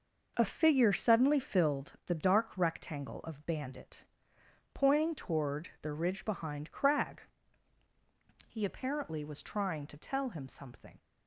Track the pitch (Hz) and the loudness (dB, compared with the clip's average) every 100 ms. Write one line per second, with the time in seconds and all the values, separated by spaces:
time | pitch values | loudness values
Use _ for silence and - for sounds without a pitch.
0 | _ _ _ - 220 - 320 269 226 190 | _ _ _ 0 0 4 4 6 4 4
1 | - 226 262 294 - 190 156 139 143 - | 4 6 6 2 2 2 2 0 -6 -16
2 | - 165 185 202 226 - 170 - - 147 | -4 0 4 2 2 0 0 0 -8 -6
3 | 143 117 - 143 - 156 135 135 - - | -6 -8 -8 -8 -4 -4 -4 -10 -14 -18
4 | - _ _ _ - _ _ - 269 294 | -20 _ _ _ -20 _ _ 2 4 4
5 | 320 330 - 160 147 147 165 - 156 147 | 2 -2 -2 0 0 -2 -6 -8 -6 -2
6 | 175 190 - 180 156 147 151 - 277 294 | -2 -2 -4 -4 -6 -6 -8 2 4 4
7 | 143 - - _ _ _ _ _ _ _ | 0 -6 -20 _ _ _ _ _ _ _
8 | _ _ _ _ - 220 202 - 254 294 | _ _ _ _ -12 -4 -4 -2 -4 -4
9 | 262 156 147 147 - 214 196 156 147 147 | -4 -6 -6 -8 -6 -2 -2 -4 -8 -12
10 | - 269 269 175 131 - 131 117 107 110 | -6 -4 -2 -6 -8 -10 -12 -14 -18 -20
11 | _ _ | _ _